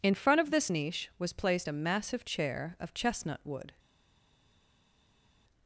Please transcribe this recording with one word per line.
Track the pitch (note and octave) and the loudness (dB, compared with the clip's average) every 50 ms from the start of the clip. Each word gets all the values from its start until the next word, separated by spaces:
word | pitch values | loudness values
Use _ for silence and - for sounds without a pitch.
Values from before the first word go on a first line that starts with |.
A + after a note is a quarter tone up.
| - | 6
In | G3 G3 | 4 4
front | - - C#4 D4 D#4+ | 6 6 6 6 6
of | E4 D4 | 6 4
this | D4+ D#4 D4 - | 2 2 2 2
niche | F3+ D#3 C#3+ D#3 E3+ - - - _ _ | 0 0 0 -2 -4 -6 -8 -10 _ _
was | F3+ F3 - | -6 -6 -6
placed | - - F#3 F3+ F3+ - | -2 0 2 2 2 0
a | D#3+ D3 | -4 -4
massive | D3 D3+ E3+ F#3 G#3+ G#3+ - - A#3+ - | -2 -2 0 0 -2 -2 -4 -6 -6 -6
chair | - - - D#3 C#3 A#2+ - C#3 E3 F3 _ | -6 -4 -2 -2 -2 -2 -4 -6 -8 -8 _
of | E3+ - _ | -12 -10 _
chestnut | - - A#3+ A3 - - D#3+ C#3 - _ | -2 -2 -2 -2 -2 -6 -8 -8 -8 _
wood. | D3 C#3+ C3 - C#3+ - _ _ _ _ _ _ _ _ _ _ _ _ _ _ _ _ _ _ _ _ _ _ _ _ _ _ _ _ _ _ _ _ _ _ _ _ _ _ | -10 -10 -10 -10 -14 -20 _ _ _ _ _ _ _ _ _ _ _ _ _ _ _ _ _ _ _ _ _ _ _ _ _ _ _ _ _ _ _ _ _ _ _ _ _ _